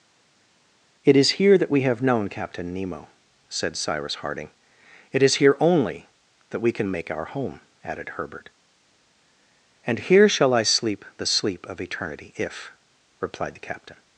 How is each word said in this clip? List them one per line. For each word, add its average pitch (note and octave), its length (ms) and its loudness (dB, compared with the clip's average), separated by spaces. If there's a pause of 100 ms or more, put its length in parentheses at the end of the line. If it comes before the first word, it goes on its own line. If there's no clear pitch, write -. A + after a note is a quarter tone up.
(1040)
"It C#3 120 8
is C#3 220 4
here G3 220 6
that E3 120 0
we C#3 120 2
have B2 180 0
known A#2+ 280 0
Captain F2 440 -8
Nemo," F2+ 360 -8 (400)
said - 280 -6
Cyrus D2 400 -6
Harding. D2 320 -8 (640)
"It C3 100 4
is C3+ 140 4
here C#3 240 6
only B2+ 480 2 (420)
that G2 100 -6
we A#2 120 2
can G2+ 180 -4
make E2+ 200 -6
our D#2 140 -6
home!" F#2 360 -8 (240)
added E2 260 -10
Herbert. - 380 -12 (1400)
"And A#2 120 -2
here G3+ 280 6
shall C3+ 280 2
I A2+ 80 2
sleep G#2 420 -2 (140)
the - 80 -6
sleep - 400 -4
of G2 160 -10
eternity, D#2+ 520 -10
if" - 380 -8 (480)
replied D2+ 360 -6
the - 60 -20
captain. - 360 -14 (220)